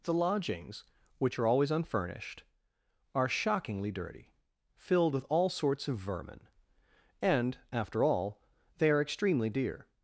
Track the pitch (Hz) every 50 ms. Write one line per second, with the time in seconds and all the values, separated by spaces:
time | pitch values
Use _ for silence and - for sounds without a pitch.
0 | - - 165 170 170 175 202 208 175 - 95 82 - - 104 - - _ _ _
1 | _ _ _ _ 131 127 - - 117 110 120 135 143 139 151 165 160 - - 107
2 | 87 90 - - - - - - - _ _ _ _ _ _ _ _ _ _ _
3 | _ _ _ 135 127 123 - - - 214 214 190 - - 104 98 98 104 98 95
4 | 85 80 - - - _ _ _ _ _ _ _ _ _ _ _ - - 180 180
5 | 170 160 135 135 127 - 151 165 185 185 - - - 139 135 - - - 127 104
6 | 95 101 95 85 - - - - - _ _ _ _ _ _ _ _ _ _ _
7 | _ _ _ _ - 196 160 127 120 123 127 - _ _ - 120 104 - - 113
8 | 127 156 127 92 92 104 107 _ _ _ _ _ _ _ _ - 165 156 151 147
9 | 147 - - - 208 202 170 127 110 110 101 135 131 98 65 - - _ _ _